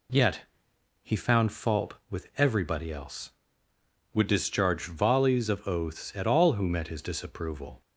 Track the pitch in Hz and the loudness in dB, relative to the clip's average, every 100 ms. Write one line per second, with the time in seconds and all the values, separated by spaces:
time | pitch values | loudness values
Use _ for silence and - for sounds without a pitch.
0 | _ 131 113 - - _ _ _ _ _ | _ 2 2 0 -14 _ _ _ _ _
1 | - 110 - 117 110 - 120 104 95 - | -4 -2 4 4 2 0 0 0 -2 -10
2 | _ 95 - - 143 110 85 78 80 73 | _ -10 -8 0 2 2 0 -2 -4 -8
3 | 69 - - _ _ _ _ _ _ _ | -10 -14 -16 _ _ _ _ _ _ _
4 | _ 107 95 101 - - 92 87 - 80 | _ 0 2 2 0 0 0 0 -6 0
5 | 107 131 135 127 110 98 - 87 82 - | 2 4 4 2 0 -2 -2 -2 -2 -6
6 | - 98 98 139 175 107 92 85 80 78 | -12 -4 0 4 4 2 0 -2 -4 -6
7 | - 82 - - 80 73 67 62 _ | -6 -8 -8 -8 -6 -6 -10 -14 _